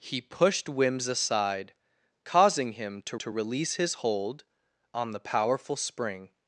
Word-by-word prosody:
He 130 - -4
pushed 170 +11 +2
Wims 130 -3 +1
aside, 100 -5 0 0.5
causing 175 - +5
him 105 -3 -9
to - - -7
to 115 - -7
release 115 +8 -2
his 175 -1 +1
hold 105 +6 -3 0.5
on 120 -1 -3
the 105 - -7
powerful 130 +7 0
spring. 100 -8 -5
120 Hz, 140 wpm, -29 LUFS, 105-140 Hz, 0.5 s, causing